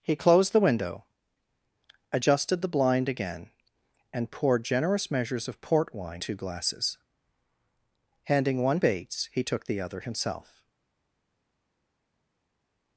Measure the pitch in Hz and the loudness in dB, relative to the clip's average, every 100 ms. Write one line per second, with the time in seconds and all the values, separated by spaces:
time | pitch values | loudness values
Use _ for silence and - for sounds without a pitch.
0 | - 151 175 175 190 220 185 113 90 95 | -2 2 6 6 6 4 4 2 -2 -6
1 | _ _ _ _ _ _ _ _ _ _ | _ _ _ _ _ _ _ _ _ _
2 | _ 131 147 143 - 175 185 151 131 127 | _ 0 4 2 2 -2 0 2 4 2
3 | 131 123 92 85 - _ _ _ _ _ | 0 -4 -6 -6 -12 _ _ _ _ _
4 | _ 123 117 - 143 123 113 127 165 202 | _ -6 -6 -2 2 2 0 -2 0 -2
5 | - 139 117 123 - - - 156 160 104 | -2 -4 -2 -4 -6 -12 0 0 0 -8
6 | 87 85 - 101 95 87 - - - - | -10 -8 -8 -6 -6 -4 -6 -4 -6 -8
7 | _ _ _ _ _ _ _ _ _ _ | _ _ _ _ _ _ _ _ _ _
8 | _ _ - 143 135 127 127 160 127 92 | _ _ 0 2 2 0 0 2 2 0
9 | 92 - - - 123 117 - 104 90 95 | -6 -10 -6 -4 -2 -4 -4 -4 -4 -8
10 | 117 113 110 82 - _ _ _ _ _ | -8 -6 -6 -6 -12 _ _ _ _ _
11 | _ _ _ _ _ _ _ _ _ _ | _ _ _ _ _ _ _ _ _ _
12 | _ _ _ _ _ _ _ _ _ | _ _ _ _ _ _ _ _ _